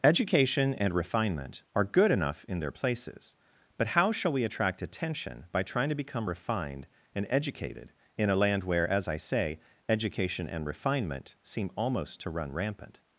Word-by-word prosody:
Education 135 -3 +6
and 100 -7 0
refinement 90 - -1
are 105 - +5
good 185 - +6
enough 80 - +1
in 90 -3 -3
their 75 -3 -3
places, 125 -2 -3 0.4
but - - +1
how 175 +5 +6
shall 210 -6 +1
we 135 -4 +1
attract 95 -4 0
attention 150 - -5
by 95 - +2
trying 125 +8 0
to 150 - 0
become 135 -6 -4
refined 85 - -4 0.3
and 100 0 -2
educated 140 +1 -2 0.2
in 105 -2 +2
a 95 - +4
land 100 -1 +3
where, 85 -1 +2
as 100 -3 +1
I 75 - -1
say, 80 0 0 0.3
education 95 -6 0
and 80 -2 -5
refinement 90 - -2
seem - - -3
almost - - -2
to - - -5
run 80 -4 -5
rampant. 105 +4 -5
100 Hz, 170 wpm, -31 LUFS, 85-130 Hz, 0.4 s, Education